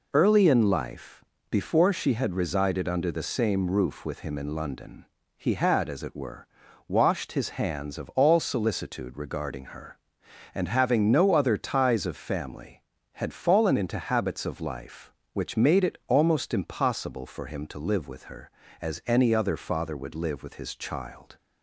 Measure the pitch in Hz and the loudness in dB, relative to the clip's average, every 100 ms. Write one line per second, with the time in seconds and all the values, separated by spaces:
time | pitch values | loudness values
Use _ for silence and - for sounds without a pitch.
0 | _ 143 196 214 185 123 107 87 60 57 | _ 4 6 8 8 6 6 2 -2 -10
1 | - - _ _ _ 104 - 160 185 185 | -18 -20 _ _ _ -2 2 4 4 2
2 | 143 113 123 90 85 95 98 90 85 90 | 0 0 -2 -2 0 2 0 0 0 0
3 | 85 80 78 - 110 98 90 98 87 - | -2 -4 -4 0 2 2 2 2 0 -2
4 | 78 73 80 73 71 78 78 65 55 - | -8 -6 -6 -6 -4 -4 -4 -6 -12 -16
5 | - _ _ _ - 92 175 135 73 71 | -20 _ _ _ -2 0 2 2 -2 -6
6 | 73 73 65 57 - _ - - - 98 | -8 -8 -10 -10 -20 _ -20 -20 -2 2
7 | 147 185 - 147 120 - 98 73 73 73 | 2 2 -4 -4 -4 -2 -2 -2 -6 -8
8 | 71 - 147 170 - 120 110 - - - | -4 2 4 4 2 0 0 -2 -8 -8
9 | 64 64 73 76 73 69 67 78 78 - | -10 -8 -6 -4 -6 -8 -12 -14 -16 -20
10 | _ _ _ - - - 90 120 120 117 | _ _ _ -20 -10 -6 -2 0 2 2
11 | 104 135 196 165 123 104 - 139 131 117 | 4 4 4 2 2 0 0 0 2 2
12 | 87 78 - 92 69 57 58 - _ _ | -2 -6 -6 -4 -4 -10 -16 -20 _ _
13 | _ - 170 - - 196 220 123 92 101 | _ -8 -8 -2 2 4 4 2 0 -4
14 | - 123 95 - 85 69 80 62 58 - | -2 0 0 -4 -6 -4 -6 -6 -12 -18
15 | - _ _ 101 90 - 127 185 175 - | -20 _ _ -4 -2 2 4 4 2 -4
16 | - 127 165 156 - 107 85 - 135 - | 0 4 4 2 0 -2 -2 0 0 0
17 | 73 65 65 - 67 73 73 76 82 101 | -8 -8 -10 -10 -8 -6 -8 -6 0 0
18 | 69 65 - 60 71 _ - - 80 76 | -2 -14 -14 -16 -18 _ -20 -8 -6 -6
19 | - 120 123 110 98 78 - 82 80 73 | 0 2 4 2 0 -2 -2 -4 -2 -6
20 | 67 78 82 71 71 - 65 - - 69 | -8 -4 -4 -4 -8 -10 -12 -10 -8 -8
21 | 60 - - - _ _ | -8 -14 -20 -20 _ _